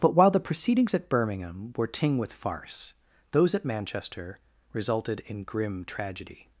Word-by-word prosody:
But 160 - +5
while 185 +3 +10
the 195 - +5
proceedings 220 +9 +2
at 180 0 -3
Birmingham 105 -3 -1
were 115 - +1
ting 145 +3 +1
with 115 -4 -3
farce - - -8 0.4
those 175 +6 +5
at 200 - -2
Manchester 105 -3 -6 0.3
resulted 110 0 -1
in 105 -2 -9
grim 100 -3 -4
tragedy. 95 -1 -9
115 Hz, 155 wpm, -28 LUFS, 105-170 Hz, 0.4 s, while